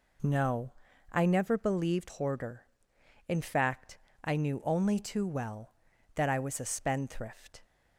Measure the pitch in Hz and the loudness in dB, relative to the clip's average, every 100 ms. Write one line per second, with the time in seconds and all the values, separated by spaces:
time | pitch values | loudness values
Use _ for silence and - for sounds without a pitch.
0 | _ _ 143 143 135 120 127 - - - | _ _ 0 2 2 0 -4 -14 -20 -20
1 | - 175 175 185 196 226 214 185 170 175 | -4 2 4 4 2 0 2 0 2 0
2 | - - 139 135 120 120 _ _ _ _ | -2 -4 -2 -2 -6 -10 _ _ _ _
3 | _ - - 165 - 147 131 131 - - | _ -18 -4 -2 0 2 2 0 -12 -20
4 | - _ - 151 147 135 - 165 196 202 | -20 _ -2 0 2 0 0 2 2 0
5 | 202 214 196 139 113 107 113 _ _ _ | -2 -4 -2 -2 -6 -8 -14 _ _ _
6 | _ - 143 131 135 - 123 - 139 135 | _ 0 2 2 -2 -6 -6 -2 0 0
7 | 135 - 113 - - - - _ _ | -2 -4 -8 -10 -20 -20 -20 _ _